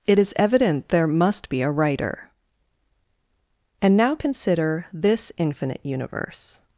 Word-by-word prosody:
It 205 Hz, -1 st, +5 dB
is 200 Hz, -1 st, +3 dB
evident 210 Hz, -, +2 dB
there 170 Hz, -2 st, +3 dB
must 175 Hz, +6 st, +1 dB
be 130 Hz, -2 st, -2 dB
a 140 Hz, +3 st, 0 dB
writer. 150 Hz, -2 st, -2 dB, 1.5 s
And 195 Hz, 0 st, +6 dB
now 235 Hz, +7 st, +4 dB
consider 175 Hz, -, -1 dB
this 205 Hz, +6 st, 0 dB
infinite 145 Hz, -5 st, -4 dB
universe. 135 Hz, -2 st, -7 dB
170 Hz, 125 wpm, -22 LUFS, 150-205 Hz, 1.5 s, And